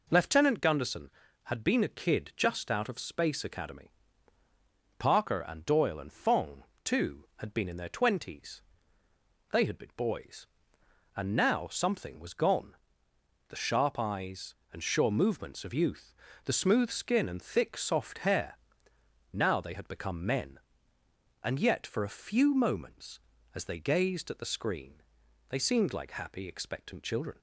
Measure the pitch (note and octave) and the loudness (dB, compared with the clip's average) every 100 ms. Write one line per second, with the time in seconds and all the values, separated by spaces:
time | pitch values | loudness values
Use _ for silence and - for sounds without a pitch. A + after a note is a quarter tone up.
0 | _ F3 - - D4 A3+ D#3+ D3+ B2+ D#2+ | _ 4 6 6 6 4 4 4 0 -6
1 | C#2+ _ _ _ - B2 A2 A#3+ G#3+ - | -12 _ _ _ -6 0 2 4 2 0
2 | - B2 - - A#3 - - G#2+ G#2+ A#2+ | 2 2 0 0 0 0 -2 -2 -2 -6
3 | - - E3+ C#3 - - D2+ D2 - _ | -8 0 0 0 -6 -6 -8 -10 -18 _
4 | _ _ _ _ _ _ _ _ _ _ | _ _ _ _ _ _ _ _ _ _
5 | C3 F#3+ G#3 F#2+ D2+ D#2+ F2 D3+ B2+ D2+ | 2 2 2 -4 -4 -8 2 2 2 -2
6 | C2+ - - A3+ D#2 C#2 - _ - C4 | -10 -4 2 2 0 -10 -20 _ -2 0
7 | F3+ C#2+ - - A2 A2 F#2 F2 F2 - | 0 -4 -20 -12 -6 -4 -4 -4 -8 0
8 | A#3+ G3 - C#2+ - - _ _ _ _ | 2 2 -6 -12 -16 -18 _ _ _ _
9 | _ _ _ _ _ - F3+ - - - | _ _ _ _ _ 0 0 -2 -12 -4
10 | A#2 E2+ - - - _ _ _ _ _ | -2 -2 -6 -20 -20 _ _ _ _ _
11 | _ - G2 A2+ B3+ G#2 F2 - F3+ G3 | _ -6 -2 2 2 0 -4 -2 -2 -2
12 | D#2 D2+ E2 - E3 F3+ - - _ _ | -8 -12 -12 0 2 2 -2 -20 _ _
13 | _ _ _ _ _ - - A#2+ C#3+ C3 | _ _ _ _ _ -6 0 2 2 2
14 | G#2+ G2 F#2+ F#2+ - - _ E2+ - - | -2 -2 -4 -8 -14 -16 _ -8 -2 4
15 | B2 G#2 G#3+ F#3 D2 - F2+ A#2+ E3 - | 4 4 2 0 -8 -10 -6 0 0 -2
16 | - _ - - - - F#3 A#3+ A#3+ - | -16 _ -20 -10 -2 2 4 4 4 -2
17 | - A#3+ A2+ F2+ - A#3 A#3+ - - D#3 | 0 0 0 -4 0 0 0 -4 0 0
18 | - - F#3+ F#3 D2 - _ _ _ _ | -2 -2 2 2 0 -10 _ _ _ _
19 | _ _ _ F#2+ E3+ B2 F2 F2 - F#2+ | _ _ _ 0 2 2 -2 -8 -8 -6
20 | G2 F2 F#2 C3 C#2+ C2 _ _ _ _ | -4 -2 0 0 -2 -14 _ _ _ _
21 | _ _ _ _ - C3+ A#3 - - - | _ _ _ _ -4 2 2 0 -2 -4
22 | G#2 - - A3 C#4+ C4+ A3+ G2 C2 - | -4 -6 -2 4 4 4 2 0 -6 -16
23 | - - _ _ _ - - E2+ C3 E3 | -18 -20 _ _ _ -10 -6 -4 0 2
24 | F#3 F#3 - - - - A2+ E2 C2+ - | 2 -2 -6 -8 -8 -4 -4 -4 -8 -20
25 | _ _ _ _ _ C#3 - B3 F#3+ E2+ | _ _ _ _ _ -4 0 2 2 -2
26 | C#2 - E2 - F#2 - - - - E2+ | -6 -10 -8 -8 -8 -10 -10 -10 -10 -12
27 | - A#2 F2+ - | -4 -4 -4 -10